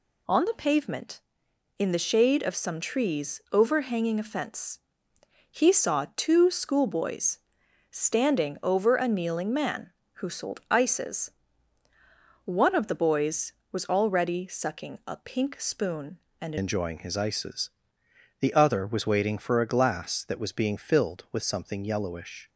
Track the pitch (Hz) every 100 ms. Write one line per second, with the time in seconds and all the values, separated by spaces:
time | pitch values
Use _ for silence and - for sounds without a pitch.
0 | _ _ - 196 381 453 294 302 285 131
1 | - - _ _ _ _ _ _ 196 175
2 | - 220 240 285 - - - 165 - 269
3 | 214 147 143 - _ 202 233 302 262 233
4 | 226 214 214 185 143 - - - _ _
5 | _ - _ _ _ - 320 392 - 147
6 | 147 - - 330 359 349 - 277 254 165
7 | - - - - _ _ _ _ _ -
8 | - 226 269 254 147 147 - 185 208 247
9 | 254 202 170 165 196 269 262 - - _
10 | _ - 175 - - - _ 233 247 -
11 | - - - _ _ _ _ _ _ _
12 | _ _ _ _ - 180 302 381 214 165
13 | 165 151 151 160 - _ _ 190 - 185
14 | 214 185 175 175 185 - 156 - 147 -
15 | - - - 254 277 - - - 196 160
16 | 143 180 _ _ 165 151 95 104 85 80
17 | 90 95 107 - - - - _ _ _
18 | _ _ _ _ 135 151 151 110 101 110
19 | - 104 104 107 - 120 117 123 127 90
20 | - - - 98 107 - 107 104 - 156
21 | 92 90 - 113 - 101 - 101 101 107
22 | 98 87 - - -